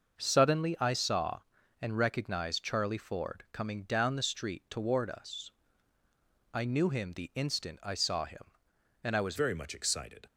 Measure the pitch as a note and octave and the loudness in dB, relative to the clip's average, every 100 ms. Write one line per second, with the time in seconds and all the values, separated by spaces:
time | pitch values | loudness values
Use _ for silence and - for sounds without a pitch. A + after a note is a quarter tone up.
0 | _ - - - C3+ D#3 E3 E3+ B2 B2+ | _ -6 4 6 6 6 0 0 0 2
1 | - G2 E2 - _ _ _ _ A#2 A2 | 2 2 0 -4 _ _ _ _ -2 2
2 | A#2 - A2 F2+ E2+ - - A#2 G#2 A2 | 2 2 -2 -2 -2 -4 0 0 0 -2
3 | - F#2+ D#2 - - - G#2+ G#2 F#2+ A2+ | -4 -4 -2 -6 -12 -6 -4 -4 0 2
4 | B2 C#3 - - A2+ F2+ _ A#2+ A2 B2+ | 2 2 -2 -2 -4 -6 _ -4 2 2
5 | A2 - - - - _ _ _ _ _ | 0 -8 -10 -14 -14 _ _ _ _ _
6 | _ _ _ _ _ A#2 A#2+ C3 F3 C3 | _ _ _ _ _ -4 0 2 2 2
7 | F#2 F2+ F2 - C#3+ - F2 D#2+ G#2 F#2+ | -2 -6 -6 -4 -2 -2 -6 -8 -6 0
8 | - F2 D2+ - - _ _ _ _ _ | 0 0 -2 -8 -18 _ _ _ _ _
9 | A#2 A2 G2 E2+ C#3+ E2+ D#2 - - D#2+ | 0 2 2 2 0 0 -6 -4 -2 -2
10 | A#1 - - | -4 -16 -20